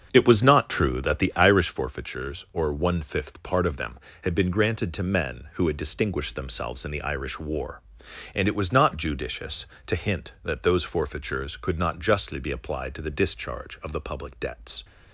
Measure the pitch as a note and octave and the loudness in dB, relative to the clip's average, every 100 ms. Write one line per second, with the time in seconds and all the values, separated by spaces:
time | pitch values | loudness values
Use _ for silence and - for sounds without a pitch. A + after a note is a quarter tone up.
0 | - B2+ A#2 A2 C3 C#3+ - - C#2 B1+ | 6 6 8 8 8 6 4 0 2 2
1 | C#2 D2 - - F#2 G2 D#2+ - B1+ - | -2 0 0 6 6 6 4 -2 -6 -6
2 | - B1+ C2+ C#2+ - F2 D#2 C#2+ F2 F2 | -8 -8 -8 -10 -8 -2 -2 0 0 0
3 | D#2 D2+ C#2 - - F#2 F2 C2 A#1 - | -2 -6 -6 -14 -2 0 0 -2 -8 -8
4 | - - F#2 F2 F2+ F#2 G#2+ A2+ F#2+ D#2+ | -20 -6 -2 2 2 2 2 2 -2 -2
5 | F2+ G2 C#2 B1 D2+ - E2+ D2 D#2 - | 0 0 -2 -8 -12 0 0 0 -2 0
6 | G#2+ D2 C#2+ - C2+ - A#1 B1 D2 D2 | 0 0 -4 -6 -2 -2 -2 -4 -6 -4
7 | C#2 C#2+ C2+ - D#2 D2+ C2 - - - | -4 -4 -6 -6 -4 -4 -4 -10 -18 -20
8 | - - - - G2 G2+ F#2 C3 D3 D#2+ | -18 -16 -8 -2 0 0 2 4 4 2
9 | E2 C2+ B1+ - - - - - - F2+ | -4 -4 -6 -6 -4 -4 -6 -10 -4 -2
10 | G#2 E2+ - - - D2 F2 F2+ - E2+ | -2 -4 -6 -10 -6 0 2 2 0 -2
11 | C#2+ C#2+ - C2 C2+ - - E2 E2+ D#2 | -2 -6 -6 -6 -6 -6 -4 -2 -2 -2
12 | G2+ G2+ - C#2 C#2 B1 - C#2 C2 C#2 | 2 2 2 -2 -6 -6 -6 -6 -6 -8
13 | D2+ D2 F#2+ - - A#1 - - - D#2 | -8 0 0 0 -6 -8 -10 -12 -8 -8
14 | - C#2+ C#2+ - C2+ - - - - - | -6 -8 -10 -8 -8 -8 -8 -8 -10 -20
15 | - | -20